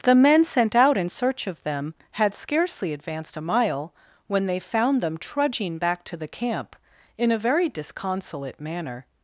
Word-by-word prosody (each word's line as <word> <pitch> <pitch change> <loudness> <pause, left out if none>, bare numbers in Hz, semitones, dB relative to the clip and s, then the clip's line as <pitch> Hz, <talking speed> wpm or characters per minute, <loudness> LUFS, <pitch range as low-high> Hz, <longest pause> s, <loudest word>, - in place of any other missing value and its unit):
The 250 0 +7
men 290 +5 +9
sent 235 -8 +1
out 265 +4 +7
in 175 -2 0
search 255 +7 -1
of 185 -5 -7
them 150 +1 -4 0.2
had 210 -2 +2
scarcely 300 - -1
advanced 160 +2 -8
a - - -6
mile 170 - 0 0.3
when 195 -1 +1
they 180 0 -1
found 245 +6 +1
them 160 0 -2
trudging 230 - -2
back 175 +1 -1
to 170 - -7
the 155 -2 -8
camp 240 +5 -5 0.4
in 235 -1 +3
a 225 - +2
very 285 +11 +2
disconsolate 160 - -7
manner. 150 -6 -7
195 Hz, 175 wpm, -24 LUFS, 160-245 Hz, 0.4 s, men